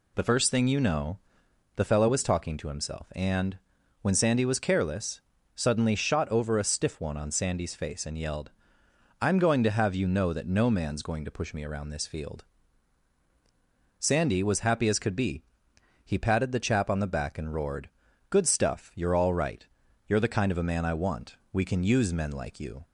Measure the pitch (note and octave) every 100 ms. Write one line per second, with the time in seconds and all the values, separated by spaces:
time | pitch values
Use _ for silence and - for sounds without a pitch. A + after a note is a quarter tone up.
0 | _ - F#2+ A#2+ - B2+ B2+ C#3 A#2+ D#2
1 | D2 G2 _ _ _ _ _ - G2+ G#2+
2 | A2+ C3 - F2 - D2+ - C#2+ - -
3 | - - F#2+ F#2+ F#2+ F#2+ _ _ _ _
4 | G2+ F#2+ A2+ A#2+ B2+ C3 - F#3 E2+ F2
5 | - - _ _ _ - B2+ A2+ A2+ G#2
6 | - D3+ D#3 A2+ A2+ A2 G2+ - D3+ -
7 | D#2+ D2 D2+ - F#2 F2+ F2 - D2+ -
8 | D2+ D#2+ D#2 D2+ D2 _ _ _ _ _
9 | _ _ C#3+ F#3 E3+ C#3 A2 G#2+ G#2+ F#2
10 | F#2 F#2+ F2+ D#2 D2+ F#2+ A#2+ G2+ D#2 D2
11 | D#2 D#2+ D2 - D#2+ D#2 D2 D2 D2 D2
12 | - D#2 C#2+ - _ _ _ _ _ _
13 | _ _ _ _ _ _ _ _ _ _
14 | - C#3+ E3 F#2 G2+ G2 A#2 A2+ A2+ G#2
15 | A2+ F#2 A#2+ C2+ _ _ _ _ _ _
16 | - G2 A#2 A2 B2+ B2+ - G#2+ G2+ G2
17 | G2+ E2+ C#2+ - D#2 D#2 C#2+ C#2+ - _
18 | _ _ _ G3 F3 - E2 C2+ - -
19 | F2 F2 F2+ F2 C#2+ G#1+ - _ _ _
20 | _ G#2 A2 - G2+ F2 E2+ E2+ E2 D#2+
21 | F#2+ C2 B1+ - _ F#2+ F#2 F#2 F#2 C3
22 | G#2 E2 D2+ C#2 A#1 - C#2 A#1+ -